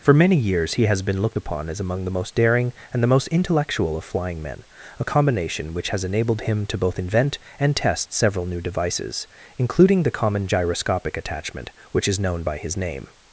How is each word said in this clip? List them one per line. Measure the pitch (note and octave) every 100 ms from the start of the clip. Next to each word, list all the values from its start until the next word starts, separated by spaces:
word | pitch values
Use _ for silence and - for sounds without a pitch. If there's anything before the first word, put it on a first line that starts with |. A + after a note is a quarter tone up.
For | -
many | D3 F3+
years | F3+ G#2+ F2+ D#2+
he | - G#2+
has | G2
been | F#2+ F#2+
looked | A2
upon | A2 - D2+ D#2+
as | F#2
among | F#2 F#2
the | F#2
most | F#2 F2+
daring | - A#2 A#2+ B2 - -
and | B2
the | A#2+
most | C3 -
intellectual | E3 F3+ D#3 C#3+ - E2+ D#2
of |
flying | - F#2 F2+ E2+
men, | D2+ A1+ - - - -
a |
combination | B2 D3 C#3+ A2+ E2 - D#2
which | E2+ -
has | G2+
enabled | F#2 G#2 A#2 A2
him | - G#2+ G#2
to | G2
both | F2+ -
invent | F2+ G#2+ C#3 - - -
and | C#3+
test | C#3+ A#2 D#2+ -
several | - A2 G2
new | F2+ F2
devices, | F2 F2 F2 - A1+ - - - - -
including | B2 - F#3 G3
the | C#3 -
common | A2 G2+ F#2+
gyroscopic | F#2+ F2 E2+ - F#2 D#2+ E2
attachment | - D2+ - C#2+ A#1+ - -
which | - -
is | F#2+
known | F#2+ E2+
by | D#2 D2+
his | D#2+ G#2
name. | F#2 C2+ G#1 _ _